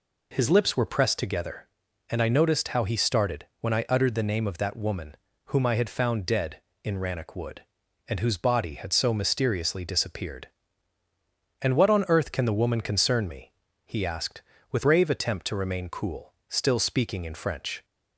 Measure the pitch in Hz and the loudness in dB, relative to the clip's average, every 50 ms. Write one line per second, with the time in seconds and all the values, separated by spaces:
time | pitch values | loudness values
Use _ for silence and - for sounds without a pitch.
0 | _ _ _ _ _ _ - - 123 110 165 202 202 - - 131 113 - - - | _ _ _ _ _ _ -2 -2 2 6 6 6 4 4 2 2 0 2 4 2
1 | 135 - - - - 98 98 87 87 85 - - - _ _ _ _ _ _ _ | 2 2 2 -2 -2 -2 -2 -4 -4 -6 -10 -12 -16 _ _ _ _ _ _ _
2 | _ _ 117 117 117 113 120 139 165 160 - - - - - 127 110 95 117 107 | _ _ 0 2 2 4 4 4 4 4 2 0 -2 -2 0 0 0 0 0 0
3 | - - - 113 104 92 80 76 - _ _ _ - 117 113 110 113 - 127 127 | 0 2 2 2 2 2 -2 -8 -10 _ _ _ -2 0 0 0 2 0 2 2
4 | 131 127 110 113 107 104 107 113 110 104 87 - 101 101 - - 104 107 101 90 | 2 2 2 0 0 0 0 0 0 -2 -2 -2 -4 -4 -4 -4 -4 -2 -2 -2
5 | 76 76 - _ _ _ _ _ _ - - 139 127 123 117 113 120 - - - | -6 -10 -16 _ _ _ _ _ _ -2 0 0 2 2 2 0 0 -2 -2 -2
6 | 123 123 117 110 90 87 113 104 85 78 - - _ _ _ _ - 107 98 95 | 0 0 0 -2 0 0 0 0 0 -4 -8 -14 _ _ _ _ -6 -4 -4 -2
7 | 92 92 90 85 78 - - 92 80 69 - - - _ _ _ _ _ _ _ | -2 -4 -4 -6 -8 -10 -10 -10 -10 -8 -12 -14 -20 _ _ _ _ _ _ _
8 | _ - 110 90 110 117 104 - - 123 123 120 107 107 - - - 95 - - | _ -6 -4 0 0 -2 -2 0 0 0 0 0 -2 -4 -10 -10 -8 -4 -2 0
9 | - 123 113 107 101 - - - 135 127 104 87 82 - - 95 90 - 95 - | 2 2 2 2 0 -2 0 0 0 0 0 0 -2 -4 -4 -6 -6 -2 -2 -2
10 | - 87 - - 98 80 67 65 - - _ _ _ _ _ _ _ _ _ _ | -2 -4 -6 -8 -8 -8 -8 -12 -16 -18 _ _ _ _ _ _ _ _ _ _
11 | _ _ _ _ _ _ _ _ _ _ _ _ - 131 131 135 185 202 214 202 | _ _ _ _ _ _ _ _ _ _ _ _ 0 2 6 6 6 6 6 2
12 | 196 - 165 165 151 - - - 123 117 104 104 117 120 120 117 104 - 107 92 | 4 4 2 2 2 0 -2 0 0 2 2 2 2 2 0 -2 -2 -2 0 0
13 | - - 127 117 107 87 71 64 - _ _ _ _ _ _ _ _ _ - 104 | 2 2 2 0 0 -2 -6 -12 -16 _ _ _ _ _ _ _ _ _ -4 -2
14 | 95 85 82 82 - - _ - _ _ _ _ _ _ - 120 - 139 156 175 | -2 -2 -4 -4 -8 -8 _ -14 _ _ _ _ _ _ -4 0 4 4 4 4
15 | 180 151 139 - - 120 107 90 - - 110 98 95 92 92 90 90 87 - - | 4 2 0 -2 0 -2 -2 -2 -4 -4 -2 -2 -2 -2 -2 -4 -4 -6 -6 -4
16 | - 95 76 65 - - _ _ _ _ - - - 139 127 110 - - _ 135 | -4 -4 -4 -6 -10 -14 _ _ _ _ -6 0 2 2 2 2 0 0 _ -2
17 | 117 - - 92 85 82 80 - - 101 80 71 - - - - _ _ _ _ | -2 0 -4 -6 -6 -6 -8 -6 -4 -4 -6 -4 -8 -10 -10 -10 _ _ _ _
18 | _ _ _ | _ _ _